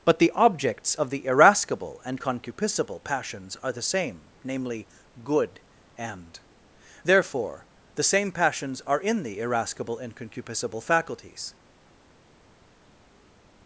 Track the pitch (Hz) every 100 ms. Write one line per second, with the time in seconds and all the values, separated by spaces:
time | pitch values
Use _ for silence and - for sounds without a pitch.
0 | - 160 165 - 226 160 127 104 - -
1 | 135 139 131 131 175 208 - 117 87 67
2 | 127 131 135 123 120 - 208 - 135 87
3 | - 135 - 104 92 - 131 120 - 190
4 | 156 85 - - 127 135 127 113 104 -
5 | - 123 117 147 107 - _ _ _ -
6 | 117 95 85 - _ _ _ - - -
7 | 165 190 170 127 98 71 - _ _ -
8 | 147 196 202 175 165 - 139 127 - 147
9 | 202 226 131 98 120 117 107 - 117 117
10 | 123 - 113 - 117 113 117 110 - 165
11 | 160 123 90 - - - _ _ _ _
12 | _ _ _ _ _ _ _ _ _ _
13 | _ _ _ _ _ _